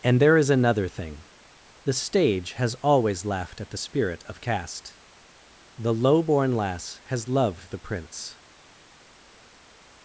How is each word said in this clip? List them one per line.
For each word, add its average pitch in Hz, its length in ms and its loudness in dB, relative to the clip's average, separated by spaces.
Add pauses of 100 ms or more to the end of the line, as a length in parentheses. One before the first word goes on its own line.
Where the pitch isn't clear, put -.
And 123 160 6
there 156 180 6
is 143 120 4
another 120 380 2
thing. 78 360 -10 (600)
The 139 100 -2
stage 117 600 0
has 123 280 -2
always 110 420 2
laughed 98 380 -6
at 101 80 -12
the - 80 -12
spirit 101 540 -4
of - 120 -16
caste. - 560 -8 (840)
The 117 160 0
low 135 280 4
born 139 300 2
lass 98 540 -4
has 120 220 -6
loved 123 420 -2
the 95 80 -10
prince. - 580 -10 (1700)